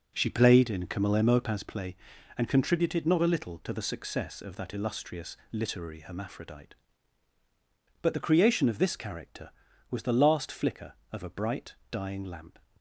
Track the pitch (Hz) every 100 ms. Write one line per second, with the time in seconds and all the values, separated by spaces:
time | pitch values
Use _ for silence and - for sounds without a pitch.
0 | _ - 110 - 123 123 123 98 90 -
1 | 101 107 113 123 - 104 - 107 92 92
2 | - - - - 120 - - 165 165 175
3 | 156 175 170 165 - 85 - 107 - 120
4 | - 135 90 - 95 85 92 101 104 -
5 | - 87 82 - _ 110 107 - 85 80
6 | 78 90 95 - 82 73 - - _ _
7 | _ _ _ _ _ _ _ _ _ _
8 | 165 143 - 160 220 233 123 104 180 -
9 | 107 85 - - 80 _ _ _ _ 117
10 | - 120 147 156 - - 139 - 71 -
11 | _ 104 90 - 110 135 - - _ 107
12 | 95 98 95 85 80 - _ _